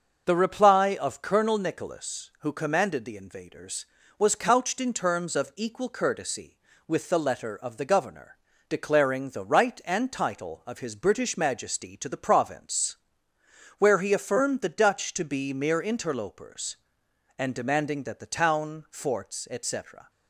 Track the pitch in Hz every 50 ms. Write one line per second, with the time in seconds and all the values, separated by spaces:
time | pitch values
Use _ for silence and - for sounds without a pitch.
0 | _ _ _ _ _ - 175 170 185 180 - - 208 202 190 190 196 196 196 -
1 | 139 135 - - - - 185 214 220 220 220 214 190 165 - - 110 78 64 -
2 | - - - - - - _ _ - 147 143 - 160 151 151 170 202 202 156 127
3 | 107 120 107 95 95 92 - 95 92 87 - 82 90 95 - - - _ _ _
4 | _ _ _ _ 208 208 - - - - 240 254 254 - - - 262 247 226 -
5 | 180 180 175 175 175 170 - 143 135 - _ - 220 226 226 - 254 240 - -
6 | - 139 110 - 95 - - - 85 69 _ _ _ _ - _ _ - 160 156
7 | - - 180 170 151 135 123 - - 113 104 - - 123 113 110 143 131 196 190
8 | 139 107 80 76 65 - - _ _ _ _ _ _ _ 156 147 - - 151 151
9 | 143 131 131 131 135 131 - 107 95 98 139 175 233 254 - - - - 180 214
10 | 254 262 - - 180 123 104 - 98 85 80 - _ 120 123 - 131 120 107 104
11 | - 190 214 247 254 - - - 165 143 123 - - 95 - - - 92 95 -
12 | - 135 170 - - - 208 156 113 - 87 - _ - - - - - - _
13 | _ _ _ _ _ _ _ _ _ _ _ - - - - _ 196 208 202 170
14 | 185 202 202 185 - - 202 240 269 277 277 254 - 175 147 - 220 202 190 -
15 | - - - - 170 143 143 135 135 139 135 135 139 151 160 165 156 208 233 226
16 | - 170 139 120 104 92 _ - - - - - - - - _ _ _ _ _
17 | _ _ _ _ _ _ _ - 135 131 120 127 117 127 143 151 151 139 151 143
18 | 127 117 104 _ 107 _ - - 170 165 156 151 156 151 156 156 151 _ - -
19 | - 147 120 98 98 _ - - - - 123 120 - - - 107 - - - -
20 | - _ _ _ _